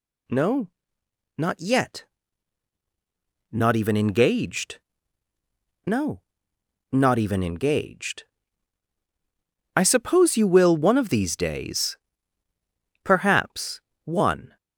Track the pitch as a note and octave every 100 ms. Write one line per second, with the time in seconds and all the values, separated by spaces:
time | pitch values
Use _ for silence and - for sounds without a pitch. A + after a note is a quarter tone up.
0 | _ _ _ B2+ E3+ C#4 G3 _ _ _
1 | _ _ _ - E3 - F3 B3 B2 -
2 | _ _ _ _ _ _ _ _ _ _
3 | _ _ _ _ _ A2 A#2 A#2 G#2+ G#2+
4 | G#2+ G2 C3+ A#3+ G2 - - - _ _
5 | _ _ _ _ _ _ _ _ - A#3
6 | D4+ G2 _ _ _ _ _ _ _ C3
7 | C3+ A#2+ G#2 G2 F2+ E2+ C#3 C#3 - -
8 | - - - _ _ _ _ _ _ _
9 | _ _ _ _ _ _ _ - F#3 B3+
10 | - F4 E4+ - G#3 F3+ F3+ E3 E3 C4
11 | A3+ A#2 F2+ - E2 C#2+ C2 - - -
12 | _ _ _ _ _ _ _ _ _ _
13 | - F#3 G3 B2+ - - - - _ _
14 | - F3 B2+ C#2+ C2 _ _